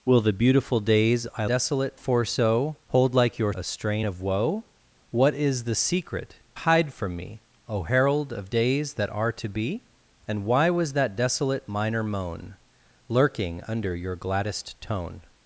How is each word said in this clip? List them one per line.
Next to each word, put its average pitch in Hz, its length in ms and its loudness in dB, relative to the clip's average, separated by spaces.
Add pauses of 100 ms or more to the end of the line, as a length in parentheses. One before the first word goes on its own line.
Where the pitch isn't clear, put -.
Will 123 180 6
the 107 120 2
beautiful 123 460 4
days 110 480 2 (100)
I 110 80 -2
desolate 127 540 -2
for 120 300 0
so 123 500 0 (140)
Hold 127 260 2
like 123 240 2
your 104 160 0
a 92 80 -6
strain 107 420 -4
of 92 160 -4
woe? 104 460 -2 (460)
What 123 240 4
is 139 280 0
the 113 120 -2
secret - 640 -4 (140)
hide 165 380 2
from 90 240 -6
me 98 260 -10 (280)
O 101 140 -4
herald 135 500 2
of 98 160 -8
days 131 460 0
that 101 180 -2
are 113 200 0
to - 140 -8
be? 110 360 -4 (440)
And 104 180 -4
why 135 260 2
was 170 220 -2
that 131 220 0
desolate 131 540 -2
minor 110 340 0
moan 95 520 -4 (540)
Lurking 113 580 0
under 104 280 -2
your 90 200 -4
gladdest 95 680 -4
tone? 87 400 -6 (240)